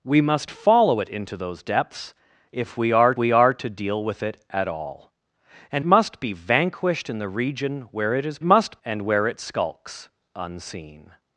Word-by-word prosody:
We 145 +4 +4
must 150 -1 0
follow 225 +1 +5
it - - -4
into 100 -1 -8
those 90 -2 -9
depths - - -3 0.4
if 120 -1 -7
we 115 0 +1
are 120 +3 +6
we 120 0 +1
are 120 +3 +7
to 125 -2 -8
deal 105 +1 -5
with 110 -2 -5
it 105 0 -6
at 95 -1 -2
all, 80 -1 -9 0.6
and 145 0 -2
must 195 +4 +4
be 120 -6 -4
vanquished 165 - 0
in 115 -4 -6
the 105 -1 -6
region 135 +5 -4
where 110 +3 -2
it 135 +2 -1
is 155 -2 -7
must, 195 +5 +4
and 110 -3 -5
where 105 0 +1
it - - -4
skulks - - -7 0.3
unseen. 85 -3 -12
115 Hz, 180 wpm, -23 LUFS, 100-140 Hz, 0.6 s, are